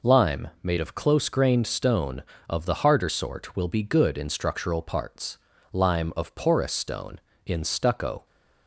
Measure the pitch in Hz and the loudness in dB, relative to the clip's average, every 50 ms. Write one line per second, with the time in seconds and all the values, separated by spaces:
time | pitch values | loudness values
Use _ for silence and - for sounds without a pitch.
0 | - 117 131 127 104 80 71 78 82 80 - _ - 90 87 85 80 - - - | 6 6 6 6 6 4 0 -4 -6 -10 -12 _ -2 -2 0 0 -2 -4 -6 -2
1 | - 147 151 147 - - - 131 135 131 123 123 113 - - - - 127 120 92 | 2 2 2 2 0 0 0 2 4 4 4 2 2 0 -4 0 0 2 2 2
2 | 73 69 65 65 - - - - _ - - 82 80 80 76 - - 147 151 135 | 0 -2 -6 -8 -12 -14 -20 -20 _ -4 -4 -2 0 -2 -2 2 4 4 4 4
3 | - 78 - - - 62 65 - - - - 98 90 85 - 110 107 107 - 160 | 2 -2 -4 -4 -6 -6 -6 -10 -12 -6 -4 -2 -2 0 -2 -2 -2 2 4 4
4 | 131 85 69 71 76 76 - - - 85 - - - 90 85 82 - - - 78 | 4 4 2 -2 -4 -6 -6 -2 -2 -2 -2 -2 -4 -2 -2 -2 -4 -2 -4 -4
5 | 57 - _ - - - - _ _ _ _ _ _ _ - 95 92 90 87 82 | -4 -6 _ -12 -12 -12 -12 _ _ _ _ _ _ _ 0 2 2 4 4 2
6 | 80 80 - - 80 - _ - - 165 170 117 71 - - - - - 62 50 | 0 -2 -2 -4 -6 -6 _ -2 0 2 2 2 0 -2 -4 -6 -6 -6 -8 -8
7 | 50 50 - - _ _ _ _ _ - 92 82 80 - - - - 123 120 _ | -8 -12 -14 -16 _ _ _ _ _ -4 -4 -2 -2 -4 -4 0 0 0 0 _
8 | - 62 53 - _ _ _ _ _ _ _ _ _ | -4 -6 -6 -6 _ _ _ _ _ _ _ _ _